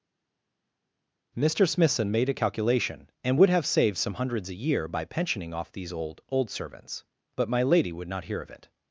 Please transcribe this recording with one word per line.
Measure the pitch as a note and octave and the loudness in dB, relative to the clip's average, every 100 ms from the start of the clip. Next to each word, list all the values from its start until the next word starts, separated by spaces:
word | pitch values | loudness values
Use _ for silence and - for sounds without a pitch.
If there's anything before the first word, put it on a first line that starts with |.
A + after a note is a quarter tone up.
| _ _ _ _ _ _ _ _ _ _ _ _ _ - | _ _ _ _ _ _ _ _ _ _ _ _ _ 0
Mister | D3+ - F#3 | 0 4 2
Smithson | - E3 - G2+ | 4 2 4 0
made | A2 B2+ | 2 0
a | |
calculation, | B2 G#2+ - A2 B2 - F2 - _ | 0 -2 0 2 2 0 -8 -16 _
and | B2+ C3+ | -2 4
would | F3+ | 6
have | F3+ - | 4 2
saved | - A2+ G2 | 2 2 2
some | A2 F#2+ | -4 -2
hundreds | B2+ A#2 F#2 | -2 -2 -6
a | F#2 | -4
year | C#3 A2+ D#2+ | 0 0 -2
by | D#2+ E2 | -6 -4
pensioning | - F3 G2+ E2 | -4 -2 -4 -4
off | E2 E2 | -6 -6
these | G2 F2 | -8 -6
old | E2+ D#2+ D#2+ _ | -4 -6 -8 _
old | C3 A#2 | -2 0
servants. | - D2+ - - - _ _ _ - | -4 -8 -10 -14 -14 _ _ _ -4
But | A2 | 0
my | B2 | 2
lady | B2+ E3+ G2 | 4 4 2
would | E2+ F2 | -4 -6
not | F#2+ E2 | -6 -4
hear | G2 | -6
of | D2 | -6
it. | - - _ _ | -16 -20 _ _